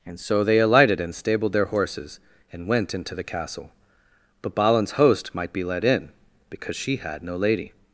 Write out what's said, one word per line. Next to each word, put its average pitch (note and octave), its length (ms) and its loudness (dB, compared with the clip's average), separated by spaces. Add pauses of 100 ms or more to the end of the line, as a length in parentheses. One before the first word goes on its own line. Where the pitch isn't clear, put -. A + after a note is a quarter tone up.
And F2 140 -12
so G#2 240 0
they A2 160 4
alighted A2+ 400 6
and E2+ 140 -6
stabled G#2+ 400 -2
their G#2 120 2
horses, F#2 540 -4 (320)
and F2 160 -10
went A2 260 0
into F#2 220 -8
the F2 80 -8
castle; D2 480 -8 (720)
but G2+ 140 -6
Balin's G#2+ 360 4
host C#3 420 4
might F2 200 -6
be F#2 100 -4
let F2+ 200 -2
in A2 260 2 (400)
because - 260 -10
she C3+ 240 -6
had D2+ 240 -10
no F2 140 -8
lady. G2+ 380 0 (200)